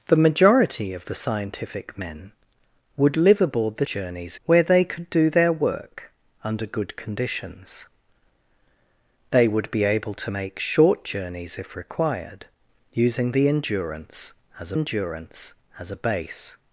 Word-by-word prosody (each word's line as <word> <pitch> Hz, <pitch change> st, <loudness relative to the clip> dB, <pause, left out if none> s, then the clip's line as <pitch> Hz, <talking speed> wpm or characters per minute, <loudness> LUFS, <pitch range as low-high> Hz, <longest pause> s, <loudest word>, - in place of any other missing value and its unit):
The 165 Hz, -, +6 dB
majority 160 Hz, -, +5 dB
of 90 Hz, -1 st, -11 dB
the -, -, -7 dB
scientific 105 Hz, -7 st, -5 dB
men 95 Hz, 0 st, -10 dB, 0.7 s
would 140 Hz, 0 st, +4 dB
live 195 Hz, +6 st, +7 dB
aboard 115 Hz, -, 0 dB
the 140 Hz, -, +1 dB
journeys, 90 Hz, -5 st, -7 dB
where 170 Hz, 0 st, +7 dB
they 180 Hz, +2 st, +5 dB
could 170 Hz, -1 st, -9 dB
do 160 Hz, -2 st, +4 dB
their 170 Hz, +1 st, +4 dB
work 160 Hz, -2 st, -4 dB, 0.3 s
under 110 Hz, +1 st, -4 dB
good 105 Hz, -2 st, -6 dB
conditions. 115 Hz, +3 st, -7 dB, 1.4 s
They 120 Hz, -2 st, +6 dB
would 110 Hz, -1 st, -2 dB
be 110 Hz, -2 st, 0 dB
able 105 Hz, 0 st, 0 dB
to -, -, -6 dB
make 100 Hz, -1 st, -6 dB
short 160 Hz, +4 st, +4 dB
journeys 90 Hz, -3 st, -7 dB
if -, -, -11 dB
required, -, -, -5 dB, 0.5 s
using 120 Hz, +1 st, +1 dB
the 135 Hz, +2 st, +4 dB
Endurance 100 Hz, -, -4 dB, 0.3 s
as -, -, -9 dB
Endurance 105 Hz, -, -5 dB, 0.3 s
as -, -, -11 dB
a -, -, -8 dB
base. -, -, -4 dB
115 Hz, 135 wpm, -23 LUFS, 100-155 Hz, 1.4 s, live